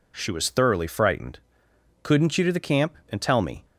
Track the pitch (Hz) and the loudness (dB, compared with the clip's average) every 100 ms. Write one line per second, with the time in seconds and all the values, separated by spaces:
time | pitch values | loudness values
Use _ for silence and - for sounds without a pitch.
0 | _ - - 82 - - 127 95 82 - | _ -10 -8 -4 -2 0 2 0 -4 0
1 | 104 82 64 - _ _ _ _ _ _ | 0 0 -8 -14 _ _ _ _ _ _
2 | - 147 160 - 180 180 - 139 156 - | 2 2 4 2 0 -2 -2 0 0 -6
3 | _ 208 - 127 80 58 _ | _ -6 0 0 0 -8 _